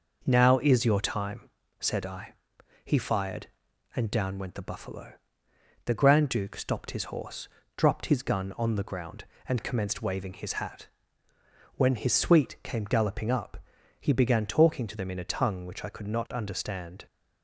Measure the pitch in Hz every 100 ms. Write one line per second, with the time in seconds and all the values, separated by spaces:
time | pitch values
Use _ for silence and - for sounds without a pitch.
0 | _ _ - 123 123 131 143 123 113 101
1 | - 104 101 107 - _ _ _ - 107
2 | 92 95 101 _ _ _ _ _ - 139
3 | - 104 95 101 - _ _ _ _ -
4 | 110 110 95 98 92 92 92 - - -
5 | - - _ _ _ _ _ _ - 117
6 | 139 147 147 107 98 - - 113 - 110
7 | - 95 - - - _ _ - 151 -
8 | - 131 - 101 95 95 117 104 98 92
9 | 82 107 - _ - 127 - 120 104 -
10 | 110 95 92 - 101 - 98 - - _
11 | _ _ _ _ _ _ - - 131 131
12 | 123 - - 170 131 - - 117 104 117
13 | 104 - 107 123 - - - _ _ _
14 | - 123 123 117 107 - 160 - 113 104
15 | 92 92 87 - 120 92 90 87 104 -
16 | 104 113 - 123 101 95 - 92 87 92
17 | - _ _ _